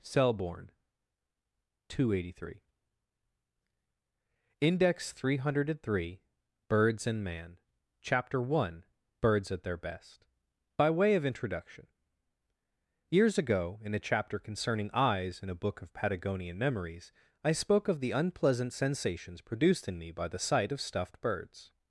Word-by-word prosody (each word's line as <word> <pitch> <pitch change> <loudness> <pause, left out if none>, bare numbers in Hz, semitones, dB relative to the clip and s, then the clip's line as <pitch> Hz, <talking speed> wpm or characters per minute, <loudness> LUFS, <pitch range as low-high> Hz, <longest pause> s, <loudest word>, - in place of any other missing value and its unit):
Selborne 105 -10 +1 1.2
two 135 - +1
hundred 100 -3 +2
eighty 90 0 -8
three - - -12 2.0
Index 175 +3 +3
three 135 +2 0
hundred 150 +2 -1
three 95 -3 -3 0.4
BIRDS 110 0 +4
AND 110 -3 -1
MAN 85 -1 -9 0.4
CHAPTER 125 +1 0
one 115 - -1 0.4
BIRDS 105 -5 +3
AT 95 - -4
THEIR 90 -3 -5
BEST 85 - -12 0.5
By 150 +1 +6
Way 195 +6 +5
of 185 -6 +3
Introduction 135 -4 -5 1.2
Years 200 +5 +6
ago, 100 - +1
in 105 0 -6
a 105 - 0
chapter 105 -1 -1
concerning 105 0 -3
eyes 100 -9 +1
in 95 - -6
a 90 - -10
book 105 -1 -3
of 85 - -18
Patagonian 95 -3 -3
memories, 90 - -3 0.3
I 150 - +4
spoke 205 +6 +3
of 190 -7 +1
the 125 -2 -2
unpleasant 125 -4 +1
sensations 95 -11 -3
produced 160 - +2
in 90 -3 -6
me 85 0 -11
by 80 - -5
the - - -8
sight 100 - +2
of 140 -1 -3
stuffed 90 - -5
birds. - - -5
110 Hz, 135 wpm, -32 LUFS, 95-140 Hz, 2.0 s, By